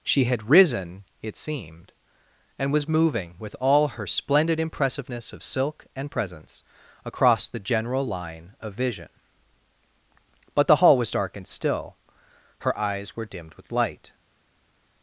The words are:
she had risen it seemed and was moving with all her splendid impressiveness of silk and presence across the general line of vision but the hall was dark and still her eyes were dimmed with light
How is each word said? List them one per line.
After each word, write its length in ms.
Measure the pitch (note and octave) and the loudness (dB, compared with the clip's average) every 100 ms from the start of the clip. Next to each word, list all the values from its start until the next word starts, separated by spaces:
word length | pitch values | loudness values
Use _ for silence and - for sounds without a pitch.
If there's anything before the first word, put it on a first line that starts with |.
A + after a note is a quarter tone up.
she 200 | - C#3 | 0 0
had 240 | B2 A#2+ G#2+ | 2 0 6
risen 540 | D#3+ F3+ A2+ F2 F#2 - _ | 6 8 2 -4 -12 -18 _
it 160 | A2 - | -10 -6
seemed 560 | - D3+ E2 E2 - _ _ _ _ _ _ - | -6 -6 -8 -16 -20 _ _ _ _ _ _ -4
and 160 | C#3 | 0
was 140 | D3 C#3+ | 0 2
moving 480 | D#3 E3 A#2+ E2+ E2+ | 2 2 0 -6 -10
with 180 | G#2+ - | -12 -2
all 300 | C3+ D3 D3 | 4 4 4
her 180 | - G#2 | -2 -4
splendid 520 | - - C#3+ E3 D#3+ | -4 2 2 2 0
impressiveness 760 | D#3+ - C3+ - B2+ A#2+ - | -2 -2 0 0 -4 -8 -8
of 100 | F#2+ | -6
silk 420 | - C3 C#3 - - | -2 0 -2 -4 -14
and 160 | - C#3+ | -10 -4
presence 520 | C3 G2 D#2+ - - _ _ - - | -4 -4 -6 -16 -20 _ _ -20 -12
across 440 | A#2+ - C3 A2+ - | -12 4 4 4 0
the 100 | A#2 | -6
general 480 | G2 A2+ A2+ C3 C3+ | 0 0 0 -2 -2
line 480 | F#2 E2+ E2 F2 - | -4 -6 -10 -16 -12
of 140 | A2 | -10
vision 360 | G2 B2+ G#2 E2 _ _ _ _ _ _ _ _ _ _ _ _ _ _ | -2 -2 -2 -14 _ _ _ _ _ _ _ _ _ _ _ _ _ _
but 140 | - D3 | 0 4
the 100 | D3+ | 6
hall 200 | F3 C3 | 6 6
was 140 | A#2 | 2
dark 240 | A2+ F#2+ G2+ | -2 -4 -6
and 100 | F#2+ | -8
still 520 | - D3+ G2 D2+ - _ _ _ _ _ _ | -4 -2 -2 -6 -16 _ _ _ _ _ _
her 180 | C3 G#2 | -4 -2
eyes 400 | G#2 G2+ G#2 - | -2 -2 -4 -6
were 80 | A2 | -8
dimmed 300 | F2+ D#2+ - | -8 -12 -18
with 180 | - | -4
light 400 | A#2+ A2 D2+ - _ _ _ _ _ _ _ _ _ | 0 0 -4 -20 _ _ _ _ _ _ _ _ _